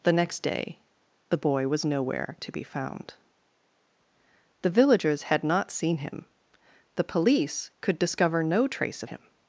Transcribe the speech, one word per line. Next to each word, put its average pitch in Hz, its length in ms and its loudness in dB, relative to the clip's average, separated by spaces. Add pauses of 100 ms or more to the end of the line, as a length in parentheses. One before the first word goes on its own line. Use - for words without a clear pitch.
The 175 100 4
next 170 280 0
day - 380 -4 (500)
the 170 80 2
boy 139 300 0
was 151 180 -2
nowhere 143 560 -2
to - 100 -10
be - 120 -8
found. - 500 -10 (1500)
The 185 60 2
villagers 185 540 4
had 151 200 0
not 165 280 0
seen 165 260 0
him; - 280 -10 (720)
the 175 80 0
police 175 680 0 (100)
could 175 160 0
discover 165 460 2
no 185 240 2
trace - 360 -6
of - 80 -12
him. - 160 -14 (280)